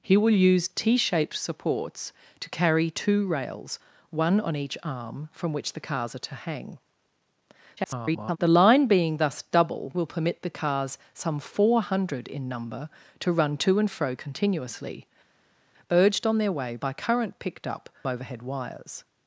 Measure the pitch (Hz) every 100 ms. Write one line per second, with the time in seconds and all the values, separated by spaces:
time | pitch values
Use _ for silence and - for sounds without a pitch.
0 | - 196 220 208 185 185 170 - 220 233
1 | - 170 151 - - 156 165 123 76 -
2 | - _ - _ - - 170 160 165 -
3 | - 202 196 151 120 104 131 - _ _
4 | _ 156 160 202 170 151 139 - 160 127
5 | 117 123 151 - 170 151 - - - 139
6 | 120 127 - 131 - 139 - - _ _
7 | _ _ _ _ _ _ - - - 123
8 | 117 165 107 165 170 170 196 269 262 190
9 | 165 151 151 - - 170 156 107 - 175
10 | 160 - 160 - 175 - 151 139 135 -
11 | - - 170 147 - - 214 240 202 196
12 | 185 127 - 143 127 123 117 120 151 -
13 | - _ - 165 147 147 - 190 214 -
14 | 139 131 143 135 202 180 123 - 139 -
15 | - _ _ _ _ _ _ _ _ 175
16 | 196 202 220 220 208 160 123 120 135 135
17 | - 240 226 - - - - 117 - _
18 | 135 123 123 120 123 135 123 - - -
19 | _ _